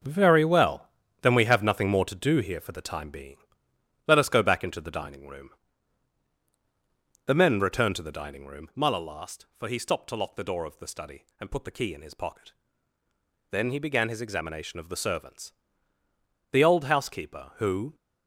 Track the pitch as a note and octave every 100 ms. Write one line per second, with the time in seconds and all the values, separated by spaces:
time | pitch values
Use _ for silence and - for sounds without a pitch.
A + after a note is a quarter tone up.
0 | C3+ E3 F#3+ D#3+ D#3+ E3+ F#2+ C#2 - _
1 | _ _ B2 B2 A2 A#2 G#2+ G2+ G2+ G2
2 | F#2 F#2+ C#3 D#3 G2 E2 - F2+ - E2
3 | D2+ C#2 C#2 C#2 _ _ _ _ _ _
4 | - D3+ C#3 A#2+ G2+ F2+ F#2 F2 D#2+ D#2
5 | C#2 C#2 C#2 C#2 C2+ _ _ _ _ _
6 | _ _ _ _ _ _ _ _ _ _
7 | _ _ - C#3+ F3+ G#2 F#2+ - A2 F#2
8 | D#2 D2+ D2 C#2 C#2 C#2+ D#2+ - D3 F#2+
9 | D#2+ D2+ F2 - _ _ A2 A#2+ - E3+
10 | - A2 F#2+ - F#2+ F2 D#2+ - F#2 -
11 | D2+ C#2 _ _ G2+ C#3 - - A#2 D2
12 | D2+ - F2 - - _ _ _ _ _
13 | _ _ _ _ _ F#2+ A#2+ C#3+ D3+ C3+
14 | A2+ A2+ A#2 G2 D#2+ D#2 D#2 F2 E2+ F2+
15 | G#2+ E2 C2+ - - _ _ _ _ _
16 | _ _ _ _ _ C3+ D#3 F3 C#3 D3
17 | - - D2+ C#2+ C2 - G#2 F#2 B2+ _
18 | _ _